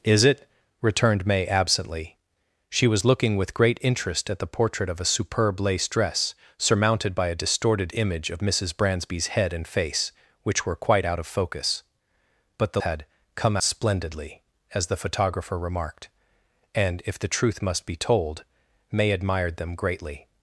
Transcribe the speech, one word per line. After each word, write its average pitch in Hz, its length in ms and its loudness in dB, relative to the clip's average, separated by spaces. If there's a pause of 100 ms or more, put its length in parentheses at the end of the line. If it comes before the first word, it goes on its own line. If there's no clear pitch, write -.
"Is 107 200 6
it?" 135 240 4 (340)
returned 104 460 4
May 95 180 2
absently. 90 720 0 (520)
She - 180 2
was 110 180 4
looking 117 320 4
with 95 160 -2
great 117 280 4
interest 117 480 -2
at 101 100 -4
the - 80 -4
portrait 107 420 -2
of 85 100 -6
a 92 60 -6
superb 104 540 0
lace 98 280 0
dress, - 460 -2 (240)
surmounted 107 560 2
by 90 140 0
a 87 80 -2
distorted 98 580 0
image 92 360 -2
of 87 120 -8
Missus 98 320 0
Bransby's 92 540 -2
head 92 260 0
and 85 140 -6
face, - 440 -2 (320)
which - 220 0
were 87 100 -2
quite 101 300 2
out 85 140 -2
of 82 80 -8
focus. - 560 -4 (760)
But 107 160 -2
the 101 80 0
had 78 240 -4 (300)
"come 107 280 2
splendidly," 80 800 -4 (300)
as 95 140 -2
the 95 100 -2
photographer 92 640 -2
remarked. 87 500 -6 (680)
And, 90 320 0
if - 120 -6
the 104 100 -4
truth - 340 0
must 92 240 -2
be 87 100 -6
told, 82 480 0 (460)
May 107 200 2
admired 92 480 0
them 85 160 -6
greatly. 85 540 -6 (140)